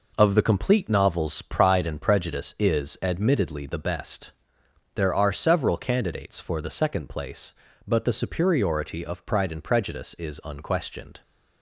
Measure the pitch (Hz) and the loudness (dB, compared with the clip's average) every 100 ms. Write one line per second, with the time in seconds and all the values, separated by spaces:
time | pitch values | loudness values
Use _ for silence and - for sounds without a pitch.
0 | _ - 104 98 - 101 - 220 - 104 | _ 4 6 6 4 2 4 2 4 2
1 | 98 87 78 - - - 95 92 82 76 | 4 2 -2 -4 -4 2 4 4 0 -2
2 | - 104 85 71 - - 104 76 69 - | 2 2 2 -6 -8 0 2 2 -2 -4
3 | 92 90 107 135 90 71 71 85 90 82 | -4 0 0 0 0 -4 -6 -6 -4 -4
4 | - - - _ _ _ _ _ _ - | -6 -10 -12 _ _ _ _ _ _ -2
5 | 95 80 101 101 160 165 120 87 - 123 | 0 2 2 2 2 4 2 0 -2 -2
6 | 92 71 - - - 80 78 - 151 - | -2 -6 -10 -12 -4 -4 -4 -2 -2 -2
7 | 69 - 67 - - _ _ _ - 113 | -6 -8 -6 -6 -8 _ _ _ 0 0
8 | 123 - - - 185 160 92 78 - 82 | 2 -2 -2 0 0 2 2 0 -4 -8
9 | 82 87 - 104 95 80 - 120 101 69 | -6 -8 -2 0 0 -4 0 0 0 -8
10 | - - 82 71 76 73 - 92 - - | -8 -6 -8 -6 -10 -10 -2 -2 -2 -10
11 | - - _ _ _ _ | -14 -20 _ _ _ _